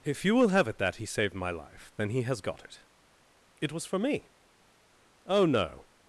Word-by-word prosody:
"If 145 +4 -4
you 205 - +5
will 250 -2 +7
have 190 -1 +5
it - - -7
that - - +1
he 110 - -9
saved 100 -1 -1
my 90 -2 -4
life, 80 -6 -14
then 105 -1 -3
he 130 +3 -1
has 130 +1 -3
got - - -7
it. - - -19 0.8
It 155 - -2
was 165 +1 -6
for 190 - -2
me. 260 +8 -2 1.0
Oh 195 0 +5
no! 90 - 0
140 Hz, 205 wpm, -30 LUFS, -, 1.0 s, will